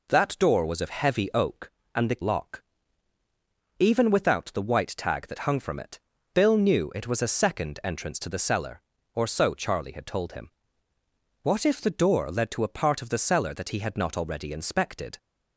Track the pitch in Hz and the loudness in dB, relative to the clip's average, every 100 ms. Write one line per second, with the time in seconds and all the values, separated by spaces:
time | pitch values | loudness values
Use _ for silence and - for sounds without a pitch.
0 | _ 147 - - 185 104 80 82 87 - | _ 2 2 2 4 4 2 -2 -4 0
1 | 143 117 98 117 85 - - _ _ - | 0 0 0 2 0 -2 -20 _ _ -2
2 | 117 120 98 95 - - _ _ _ _ | 0 0 0 -2 -4 -20 _ _ _ _
3 | _ _ _ _ _ _ _ _ 196 233 | _ _ _ _ _ _ _ _ 4 6
4 | 233 202 190 95 - - 101 117 90 - | 4 4 2 0 -2 -6 0 0 0 -4
5 | 90 71 - - - 143 - 71 - - | -2 -4 -6 -6 -2 -2 -4 -8 -10 -18
6 | _ _ _ 175 208 220 202 135 76 101 | _ _ _ 4 4 6 4 4 0 -6
7 | 117 120 120 - 202 - 80 71 95 80 | -4 -2 0 2 0 0 -8 -4 -6 -4
8 | 80 73 - 87 - 107 69 - _ _ | -8 -8 -8 -4 0 0 -2 -14 _ _
9 | _ - 117 - 131 73 - 92 67 73 | _ -4 0 2 2 0 -2 -2 -4 -12
10 | 71 98 87 - 57 _ _ _ _ _ | -6 -6 -4 -8 -16 _ _ _ _ _
11 | _ _ _ _ 143 208 302 - - - | _ _ _ _ -2 2 0 0 -2 2
12 | 175 143 69 95 113 - 110 - 151 147 | 2 2 0 -2 -2 -2 -4 0 0 0
13 | 117 117 - 175 90 - 107 107 107 101 | -2 -2 2 0 0 -6 -6 -4 -4 -2
14 | 85 - 80 78 76 76 - - 185 - | -2 -2 -4 -6 -6 -6 -2 -2 -4 -6
15 | - - _ _ _ | -12 -12 _ _ _